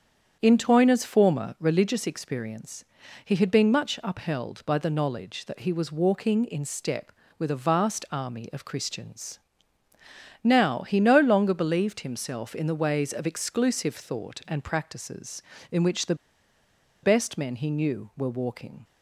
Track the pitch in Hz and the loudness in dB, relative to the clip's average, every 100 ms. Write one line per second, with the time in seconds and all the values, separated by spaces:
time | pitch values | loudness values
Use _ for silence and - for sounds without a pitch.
0 | _ _ _ _ 220 233 - 240 254 247 | _ _ _ _ 4 4 6 6 6 4
1 | - 214 196 135 107 - 160 165 202 240 | 2 4 6 4 -4 -2 0 2 2 -2
2 | - - - 127 110 110 - - _ _ | -6 -8 -8 -8 -6 -12 -14 -18 _ _
3 | - - - 185 196 220 214 269 - - | -20 -20 -2 0 4 4 4 2 0 -8
4 | 196 - - 143 117 - - 151 165 151 | -8 -8 -4 -4 -6 -10 -2 0 0 0
5 | 147 117 95 - - - 147 165 160 156 | -2 -4 -10 -14 -12 -8 -6 -4 -6 0
6 | 185 196 226 214 240 147 143 - - 120 | 0 0 0 0 -2 -4 -8 -6 -6 -6
7 | - _ _ _ 156 139 143 165 214 - | -10 _ _ _ -6 -2 2 2 0 -4
8 | - 143 127 117 117 139 - 139 - - | -8 -8 -8 -10 -12 -12 -8 -8 -8 -10
9 | 110 113 - - _ _ _ _ _ _ | -14 -14 -16 -16 _ _ _ _ _ _
10 | - - - - 233 254 180 120 - 202 | -20 -20 -20 -2 4 6 6 0 -2 2
11 | 214 277 277 202 202 175 160 170 208 - | 6 6 8 4 4 0 0 0 0 -4
12 | 139 120 - 120 117 - 156 156 156 147 | -10 -8 -8 -8 -8 -4 -4 0 0 0
13 | 143 - 160 - - - 254 - 151 - | -2 -4 -6 -6 -4 0 0 0 -4 -6
14 | - 120 92 - - 156 - 160 - 127 | -8 -8 -8 -14 -8 -8 -4 -6 -6 -16
15 | - - - - _ - - 170 175 175 | -14 -14 -14 -18 _ -20 -6 0 0 0
16 | - 165 _ _ _ _ _ _ _ _ | -4 -4 _ _ _ _ _ _ _ _
17 | - 226 - - 135 120 151 147 151 110 | 2 2 2 -6 -6 -4 -2 0 0 -2
18 | 107 - 135 123 123 - - - 110 _ | -8 -6 -6 -2 -6 -6 -18 -18 -20 _